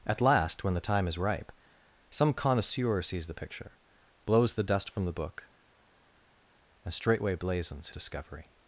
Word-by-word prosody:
At - - -2
last, 80 +1 +4
when 95 - 0
the 85 - -2
time 100 -4 +1
is 85 0 -3
ripe, 95 +2 -3 0.6
some 150 0 +3
connoisseur 125 -5 +2
sees 85 -2 -2
the 80 - -9
picture, - - -12 0.5
blows 115 +2 +4
the 110 - -1
dust 100 0 0
from 100 -4 -4
the 85 - -4
book, 80 -3 -8 1.4
and 85 - -8
straightway 105 0 +2
blazons 90 0 -4
discovery. - - -5
100 Hz, 150 wpm, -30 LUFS, 85-110 Hz, 1.4 s, last